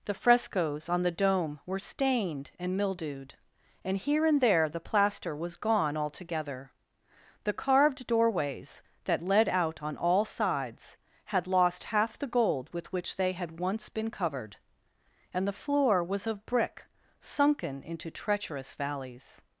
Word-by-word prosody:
The 205 - -1
frescoes 175 -10 +3
on 175 0 +2
the 180 - +2
dome 175 -5 +1
were 190 +1 -2
stained 200 - -1
and 180 +1 -2
mildewed, 160 -9 -3 0.5
and 190 +1 -1
here 295 +9 +1
and 300 -3 +4
there 180 -10 +5
the 160 +2 -6
plaster 200 -3 +1
was 170 +3 -5
gone 210 -9 +1
altogether; 150 -4 -5 0.7
the 210 - 0
carved 270 0 +3
doorways 225 - 0 0.2
that - - 0
led 200 +5 +4
out 160 -4 0
on 150 0 -4
all 180 +5 +3
sides - - -3 0.3
had 190 -4 0
lost 180 +1 +2
half 215 +1 +2
the - - -3
gold 225 - +1
with 170 -1 -6
which 180 -2 -3
they 185 -1 +1
had 170 -2 -7
once 200 +4 -2
been 220 0 -3
covered, 140 - -4 0.7
and 185 +2 -1
the 200 - -3
floor 275 -11 +3
was 195 +4 -3
of 220 -2 -4
brick, 245 -2 -1 0.3
sunken 285 - +1
into 165 0 -7
treacherous 160 -8 -3
valleys. 135 -3 -7
185 Hz, 150 wpm, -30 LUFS, 160-215 Hz, 0.7 s, there